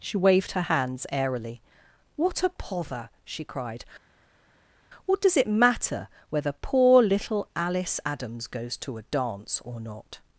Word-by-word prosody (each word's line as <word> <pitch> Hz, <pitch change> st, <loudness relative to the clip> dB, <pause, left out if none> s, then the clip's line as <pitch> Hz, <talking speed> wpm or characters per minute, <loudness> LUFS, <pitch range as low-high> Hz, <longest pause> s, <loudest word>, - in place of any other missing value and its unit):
She 205 Hz, -, -4 dB
waved 190 Hz, 0 st, +4 dB
her 185 Hz, -, -1 dB
hands 130 Hz, -5 st, -1 dB
airily. 125 Hz, -4 st, -3 dB, 0.5 s
"What 360 Hz, +4 st, 0 dB
a 370 Hz, -, +4 dB
pother!" 170 Hz, -, -7 dB
she 155 Hz, -, -8 dB
cried. 120 Hz, -5 st, -8 dB, 1.2 s
"What 385 Hz, +1 st, +1 dB
does 375 Hz, -5 st, +5 dB
it 255 Hz, -, +4 dB
matter 240 Hz, +3 st, +3 dB, 0.2 s
whether 150 Hz, -1 st, -1 dB
poor 255 Hz, -, +6 dB
little 205 Hz, 0 st, 0 dB
Alice 180 Hz, +1 st, -1 dB
Adams 120 Hz, -5 st, -6 dB
goes 120 Hz, -1 st, -6 dB
to 130 Hz, -5 st, -8 dB
a 110 Hz, -, -13 dB
dance 120 Hz, -6 st, -3 dB
or 120 Hz, -1 st, -10 dB
not?" 110 Hz, -2 st, -12 dB
150 Hz, 145 wpm, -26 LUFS, -, 1.2 s, poor